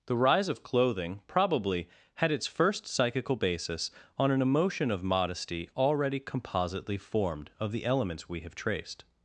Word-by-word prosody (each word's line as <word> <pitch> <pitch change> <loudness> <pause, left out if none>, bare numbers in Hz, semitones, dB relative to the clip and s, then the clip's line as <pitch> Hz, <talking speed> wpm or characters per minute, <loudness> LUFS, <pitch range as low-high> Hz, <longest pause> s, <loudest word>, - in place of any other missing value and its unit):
The 125 -2 +1
rise 135 +10 +5
of 150 - -4
clothing 105 -7 +1
probably 100 - +1 0.3
had 165 -2 +2
its 145 - 0
first 205 +6 +1
psychical 130 +1 +1
basis 85 -5 -1 0.3
on 135 0 +3
an 135 0 +3
emotion 150 - +2
of 95 -3 -3
modesty 90 -2 -1
already 140 0 +2
compositely 100 -6 -3
formed 95 -7 -3
of 110 -1 -3
the 115 0 -4
elements 120 -11 0
we 85 -1 -7
have 85 -1 -13
traced. - - -5
120 Hz, 155 wpm, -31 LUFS, 90-135 Hz, 0.3 s, rise